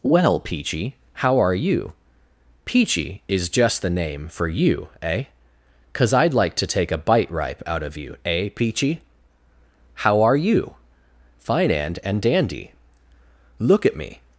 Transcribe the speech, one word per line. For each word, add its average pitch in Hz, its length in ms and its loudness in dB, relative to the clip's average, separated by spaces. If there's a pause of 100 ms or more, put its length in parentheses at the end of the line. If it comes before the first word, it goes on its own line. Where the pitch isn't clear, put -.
"Well, 135 360 4
Peachy, 80 560 -6 (180)
how 131 260 0
are 92 140 2
you? 101 400 -2 (720)
Peachy - 640 -2
is 90 220 0
just - 340 2
the 92 80 -2
name 78 380 -4
for 85 200 -4
you, 98 420 0 (120)
eh? 85 220 -4 (680)
'Cause 117 200 2
I'd 143 200 4
like 98 220 0
to - 100 -2
take 90 260 -2
a 82 60 -2
bite 92 320 2
ripe 73 360 -6
out 82 160 -4
of 73 160 -10
you 69 260 -12
eh, 87 300 -2
Peachy? 135 480 -2 (920)
How 107 260 4
are 120 140 6
you?" 175 400 0 (600)
"Fine 139 340 0
and 78 320 -2
and 101 180 -2
dandy." 90 500 0 (840)
"Look 143 260 4
at - 120 2
me." 71 260 -12 (160)